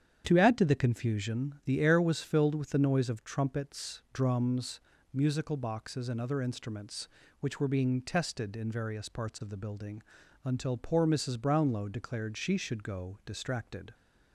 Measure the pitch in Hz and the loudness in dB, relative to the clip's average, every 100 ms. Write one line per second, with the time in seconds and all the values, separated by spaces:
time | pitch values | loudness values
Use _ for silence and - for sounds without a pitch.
0 | _ _ - 175 214 247 160 139 120 117 | _ _ 4 8 8 6 4 4 2 2
1 | 113 107 104 113 143 143 - 139 151 170 | 0 0 -2 -2 -4 -6 -2 2 6 6
2 | 170 156 - 156 151 151 143 143 139 135 | 4 0 0 2 4 0 0 2 4 4
3 | 123 113 - - 139 147 139 - - - | 0 -4 -6 -2 0 -2 -6 -10 -12 -12
4 | _ - 131 123 123 127 120 - _ _ | _ 0 2 2 2 0 -4 -12 _ _
5 | _ 131 151 147 156 147 120 110 - 131 | _ 0 2 0 -2 -4 -2 -6 -6 -6
6 | 123 117 123 143 123 120 - 104 101 - | -4 -4 -2 0 0 -4 -8 -10 -10 -12
7 | - - - _ 143 - 139 135 127 127 | -14 -18 -20 _ -6 0 0 2 2 0
8 | - 180 - - 107 113 110 117 110 107 | 0 -2 -2 -6 -6 -4 -4 -4 -4 -6
9 | - - 110 - 104 101 107 104 104 104 | -8 -6 -6 -8 -10 -8 -8 -8 -10 -12
10 | _ - - _ 131 127 135 123 - 165 | _ -20 -20 _ -4 -2 -2 -4 0 2
11 | 160 151 - 120 139 151 147 110 101 107 | 4 2 0 -2 2 2 2 0 -4 -6
12 | - 117 110 107 - 190 - 117 107 95 | -6 -6 -6 -6 -2 -2 -2 -6 -4 -6
13 | 92 101 - 107 - 123 - 98 92 - | -8 -12 -12 -10 -6 -6 -6 -12 -14 -20
14 | _ _ _ | _ _ _